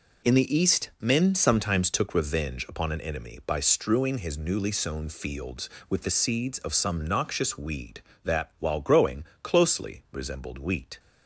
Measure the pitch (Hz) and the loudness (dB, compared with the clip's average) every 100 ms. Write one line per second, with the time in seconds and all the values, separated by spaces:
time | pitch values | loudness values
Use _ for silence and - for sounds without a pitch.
0 | _ _ 120 127 - 151 175 - - _ | _ _ 4 4 4 2 4 2 -2 _
1 | 113 143 185 185 - 113 104 95 90 - | 2 4 4 4 4 4 2 0 0 0
2 | 101 87 73 80 71 62 - - 80 78 | 0 0 0 -2 -2 -6 -8 -4 -4 -4
3 | 78 71 58 57 - 78 - - - 117 | -6 -8 -10 -12 -4 0 0 0 2 2
4 | 135 131 85 73 78 101 101 104 82 78 | 2 -2 -6 -6 -2 -2 0 -2 -4 -4
5 | 78 - 76 69 64 62 - - - 95 | -6 -6 -8 -6 -8 -10 -12 -14 -4 -2
6 | 95 - - 117 127 - - - 95 85 | 0 -2 0 -2 -4 -6 -2 0 0 -2
7 | 78 104 151 - 135 - 76 73 58 - | 0 0 0 -2 -4 -4 -6 -6 -8 -16
8 | _ _ 90 80 78 _ 78 76 73 156 | _ _ -2 -2 -2 _ -2 -2 4 6
9 | 117 67 - _ - 175 170 - 53 50 | 6 -2 -12 _ 2 6 6 2 -6 -12
10 | _ 67 64 67 65 64 76 90 - - | _ -8 -6 -8 -8 -6 -2 -4 -6 -20
11 | _ _ | _ _